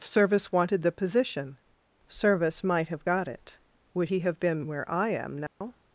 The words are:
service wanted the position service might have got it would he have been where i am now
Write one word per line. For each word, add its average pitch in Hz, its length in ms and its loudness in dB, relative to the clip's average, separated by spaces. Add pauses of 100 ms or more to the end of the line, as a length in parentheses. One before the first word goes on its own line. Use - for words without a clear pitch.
service 202 480 2
wanted 175 300 2
the 170 100 4
position 170 640 -2 (500)
service 170 560 2
might 175 240 0
have 160 180 -8
got 180 240 0
it - 300 -14 (360)
would 175 160 0
he 185 140 0
have 170 180 -2
been 160 280 0
where 147 240 -6
i 190 200 0
am 135 280 -4
now 190 380 -10 (180)